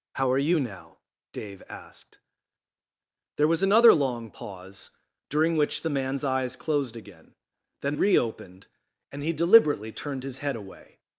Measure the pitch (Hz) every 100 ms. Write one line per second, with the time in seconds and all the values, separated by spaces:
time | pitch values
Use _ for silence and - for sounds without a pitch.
0 | _ - 131 131 147 170 123 92 82 -
1 | _ _ _ 131 104 95 95 104 85 -
2 | - - _ _ _ _ _ _ _ _
3 | _ _ _ - 156 165 196 214 233 170
4 | 135 120 110 - 113 92 92 101 - _
5 | _ _ _ 151 165 165 147 - 160 139
6 | 131 135 139 131 127 - - 147 127 117
7 | 98 82 67 _ _ _ _ _ 143 147
8 | 196 170 120 104 95 92 - _ _ _
9 | _ 143 151 147 170 220 151 110 110 110
10 | 147 135 131 123 143 117 98 82 - _
11 | _